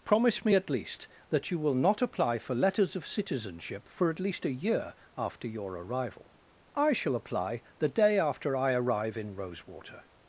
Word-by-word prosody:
Promise 225 +1 +4
me 210 -3 +6
at 190 0 +3
least - - -4 0.2
that - - 0
you 175 - 0
will 150 -3 +2
not 195 - +4
apply 120 - +1
for 125 - -4
letters 190 - +3
of 185 - -5
citizenship 110 - -5
for 175 -3 +1
at 160 - -6
least 190 -1 -2
a 135 - 0
year 125 - -1 0.2
after - - -4
your 110 -4 -6
arrival" 120 +9 -6 0.4
"I 295 0 +4
shall - - 0
apply - - -3 0.2
the - - +3
day 210 -2 +5
after 145 -4 +1
I 130 0 +3
arrive 120 -3 0
in 105 -3 -7
Rosewater." 90 -4 -11
135 Hz, 180 wpm, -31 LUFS, -, 0.4 s, me